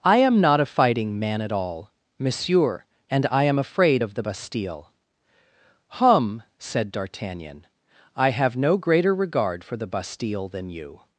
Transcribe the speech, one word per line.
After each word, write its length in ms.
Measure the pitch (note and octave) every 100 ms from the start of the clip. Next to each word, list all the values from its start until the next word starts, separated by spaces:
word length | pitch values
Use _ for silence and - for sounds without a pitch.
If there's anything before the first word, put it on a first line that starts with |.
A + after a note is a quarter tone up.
I 140 | F3+ A3+
am 240 | C4 A3+
not 180 | E3 D3
a 60 |
fighting 540 | C#3+ - B2+ A#2 G#2+ G#2
man 220 | G#2+ G#2+
at 100 | G#2+
all, 400 | G2+ F#2 E2 G2 _ _ _
monsieur, 680 | C3+ - - F3+ C#3 F#2 _ _ _
and 180 | C#3 C3
I 140 | C3+
am 160 | C#3+ C#3
afraid 440 | C3+ - F3 B2+
of 140 | A2
the 80 | G#2
Bastille." 720 | G#2+ G2+ - A#2 F#2 D#2 - _ _ _ _ _ _ _ _ _ _
"Hum!" 560 | - B3+ G3 A2 A2 - _
said 320 | - C3 G#2
D'Artagnan. 720 | G#2 F#2+ - G2+ F2 D#2 D2 _ _ _ _ _ -
"I 140 | C3+
have 260 | A#2 C3 B2
no 200 | C#3+ F#3+
greater 380 | E3+ E3 F3+
regard 480 | F#3+ F#3+ C#3+ G2+ F2
for 140 | - A2+
the 100 | G#2
Bastille 600 | G2 F#2 - A2+ G2+ F#2+
than 200 | F#2+ F#2
you. 320 | E2 D2 - _